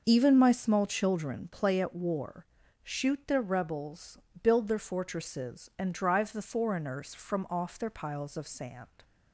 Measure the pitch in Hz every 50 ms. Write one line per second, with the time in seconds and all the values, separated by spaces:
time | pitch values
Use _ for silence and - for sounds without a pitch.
0 | _ 226 233 240 247 285 269 262 254 247 240 - - 226 214 208 202 202 - -
1 | 202 190 190 170 156 139 117 113 - 170 - - - 196 185 185 185 - - 175
2 | 175 175 165 147 127 - - - - _ _ _ _ _ _ _ _ - - -
3 | - 262 285 277 _ - 285 262 233 185 185 185 180 160 160 147 143 151 151 -
4 | - - - - _ _ _ 180 - 226 226 247 220 208 220 214 - - 185 180
5 | 185 - - 165 - - - 147 127 120 - - - - _ - 190 185 170 -
6 | 190 180 180 202 214 208 - 214 196 - - 226 233 226 196 170 151 139 127 139
7 | 147 - - - - - 208 190 185 - 175 175 175 175 - - 233 220 _ -
8 | - 151 147 143 143 143 - 156 147 - - - 139 120 123 123 120 _ _ -
9 | - _ _ _ _ _